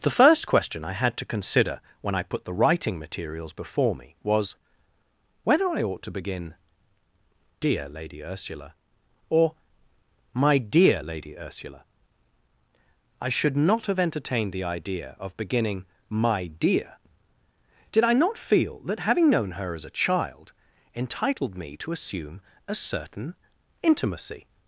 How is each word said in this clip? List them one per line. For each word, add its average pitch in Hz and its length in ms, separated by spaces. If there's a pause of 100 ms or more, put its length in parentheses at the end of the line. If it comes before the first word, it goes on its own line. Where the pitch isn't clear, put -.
The - 80
first 302 380
question - 360
I 85 100
had 120 240
to - 140
consider 101 480 (220)
when 101 140
I 90 80
put - 220
the 92 100
writing 117 420
materials 80 560
before 110 400
me 62 300
was, 107 320 (880)
whether 330 240
I 277 160
ought 95 180
to 90 160
begin, 87 380 (1040)
"Dear 90 280
Lady 76 360
Ursula," 73 500 (560)
or, 160 240 (800)
"My 143 240
dear 117 460
Lady 76 360
Ursula." 73 460 (1400)
I 127 80
should 139 280
not 185 300
have 185 120
entertained 131 540
the 92 100
idea 87 560
of 95 160
beginning 107 500 (240)
"My 107 380
dear," 147 520 (920)
did 220 140
I 240 80
not 339 240
feel 98 480
that 165 160
having 294 280
known 101 300
her 90 160
as 80 100
a - 140
child 82 540 (420)
entitled 127 600
me 76 180
to - 160
assume 87 500 (280)
a 202 60
certain 101 600 (480)
intimacy. 110 640 (200)